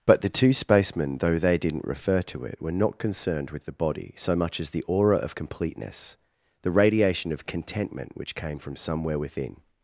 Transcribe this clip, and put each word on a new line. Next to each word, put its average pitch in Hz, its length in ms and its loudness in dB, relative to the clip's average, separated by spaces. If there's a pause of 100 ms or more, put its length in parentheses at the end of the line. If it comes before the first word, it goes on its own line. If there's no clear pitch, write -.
But 95 140 8
the 98 80 2
two 131 220 4
spacemen, 90 680 2
though 85 200 2
they 87 200 4
didn't 76 260 -2
refer 90 380 0
to 64 220 -10
it - 160 -10
were 80 120 -4
not 98 260 0
concerned 82 520 -4
with 73 180 -10
the 71 60 -10
body 76 440 -4
so 87 200 0
much 87 240 -2
as 78 100 -6
the - 160 -4
aura 98 320 4
of - 180 -6
completeness, - 800 -8 (460)
the 92 80 0
radiation 101 600 4
of 73 160 -6
contentment - 680 -6
which - 200 -10
came 76 240 -6
from 69 160 -10
somewhere 80 440 -4
within. 71 400 -6 (240)